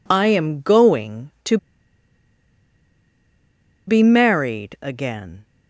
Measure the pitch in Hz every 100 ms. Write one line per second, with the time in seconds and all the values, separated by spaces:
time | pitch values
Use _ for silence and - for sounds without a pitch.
0 | _ 190 214 202 156 147 139 214 233 139
1 | 107 110 143 _ - 220 _ _ _ _
2 | _ _ _ _ _ _ _ _ _ _
3 | _ _ _ _ _ _ _ _ - 220
4 | 226 240 240 180 131 110 104 - 143 127
5 | 135 107 92 90 104 _